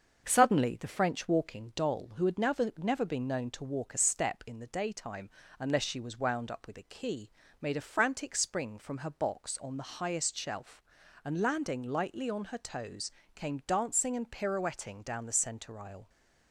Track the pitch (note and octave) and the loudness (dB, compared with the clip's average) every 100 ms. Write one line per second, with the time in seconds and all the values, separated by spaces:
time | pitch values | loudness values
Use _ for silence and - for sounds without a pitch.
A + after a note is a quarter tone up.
0 | _ _ - - B3+ E3+ B2 A#2 - - | _ _ 2 8 10 10 6 2 -6 2
1 | F3+ - - E3 - - A2+ C#3 D#3 A#2+ | 2 2 4 4 4 -10 -8 0 0 0
2 | B2 G#2+ F#3 F3+ A#3 C#4 D3+ - F#3+ C4+ | -6 0 2 4 0 2 0 0 0 2
3 | G3 C#3 B2+ C3 B2 - C3+ C#3 A#2+ - | 0 0 0 0 -2 -6 -4 -4 -2 2
4 | - - C3+ - - A2+ A#2+ F3+ G#3+ - | 2 2 -2 -2 -10 -12 -6 -4 -4 -6
5 | A#2+ G2 G2 - - - C3+ C#3+ - C3 | -8 -8 -10 -18 -20 -6 2 2 2 -4
6 | A#2 A2+ C3 A#2+ A#2 - - G2+ - - | -8 0 0 0 -2 -8 -10 -16 -16 -6
7 | B3+ C#3 G#2 _ - _ D3+ C#3+ - - | -4 -4 -8 _ -20 _ -2 -2 0 4
8 | B3 C4+ - - - F#3 A#2+ G#2+ - C#3 | 4 2 -4 -2 0 -2 -4 -8 -8 -6
9 | D3+ - C3 - - - C3+ C3+ C#3 - | -6 0 0 0 -8 -8 -6 -6 -8 -6
10 | F3 E3+ - - - G#2 - - _ - | -2 0 -2 -2 -4 -6 -8 -20 _ -20
11 | - - C#3+ D#3+ A3+ D#4 D4 B2+ B2 D3 | -20 -10 -4 2 2 2 -2 -2 -2 0
12 | F#3+ A3+ B3+ G#3 G3 A#3+ - C3 A2 G#2 | -2 -2 -4 -4 -6 -10 -8 -8 -8 -8
13 | - - _ - D3+ C#3+ - F#3 A3+ - | -10 -10 _ -8 -4 -4 0 0 2 0
14 | B3+ B3 A3+ - G3+ G3 F3+ - A2 G2 | 0 -2 -4 -4 -2 0 -2 -4 -12 -10
15 | A2 A#2 A#2 - B2+ A2 - G#2+ G2+ G2 | -6 -6 0 0 0 -6 -12 -12 -12 -12
16 | G#2+ _ _ _ _ | -16 _ _ _ _